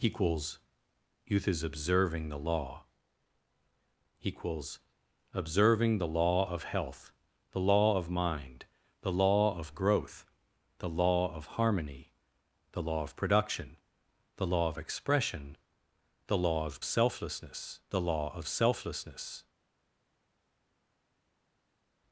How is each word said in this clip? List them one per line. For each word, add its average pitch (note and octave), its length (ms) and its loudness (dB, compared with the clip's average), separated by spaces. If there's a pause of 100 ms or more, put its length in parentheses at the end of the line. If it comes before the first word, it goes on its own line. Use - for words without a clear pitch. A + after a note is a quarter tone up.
Equals E2+ 540 0 (680)
YOUTH G2+ 200 2
IS E2+ 140 0
OBSERVING D#2+ 680 0
THE D2 100 -6
LAW: D2+ 460 -2 (1400)
equals E2 580 -4 (540)
Observing G#2 680 4
the E2+ 80 0
law F2 420 2
of F2 140 -6
health, - 480 -6 (400)
the - 80 -4
law G2+ 380 4
of E2+ 120 -2
mind, D#2 560 -2 (360)
the G2 100 -2
law F#2+ 480 2
of D#2 160 -10
growth, F#2+ 500 0 (540)
the F2+ 100 -4
law F2 460 2
of - 240 -8
harmony, D#2+ 540 -2 (580)
the F2+ 120 -4
law D#2+ 200 -2
of D2 140 -8
production, F#2+ 600 0 (600)
the F#2 100 -2
law E2+ 220 2
of D#2+ 100 -4
expression, D#2 760 -4 (720)
the G#2 80 2
law E2 280 2
of D2 200 -6
selflessness, - 1040 -2
the F#2+ 100 0
law D#2 340 -2
of E2+ 140 -8
selflessness. - 960 -2 (2750)